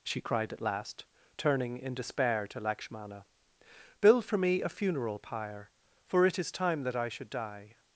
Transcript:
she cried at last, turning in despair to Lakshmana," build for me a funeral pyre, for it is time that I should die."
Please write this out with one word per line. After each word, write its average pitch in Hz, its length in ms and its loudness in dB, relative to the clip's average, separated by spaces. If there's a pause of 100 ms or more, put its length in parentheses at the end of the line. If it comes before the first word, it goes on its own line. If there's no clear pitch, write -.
she - 180 -4
cried 110 300 -2
at - 100 -10
last, 107 440 -4 (320)
turning 127 400 2
in 131 160 -6
despair 120 540 0
to - 120 -10
Lakshmana," 107 680 -6 (760)
build 220 260 8
for 214 120 -2
me 185 240 2
a 175 80 -4
funeral 131 500 -2
pyre, 104 500 -8 (380)
for 185 180 6
it 185 140 2
is 165 120 -4
time 170 320 0
that 123 120 -2
I 120 140 0
should 113 200 -10
die." 104 460 -8 (200)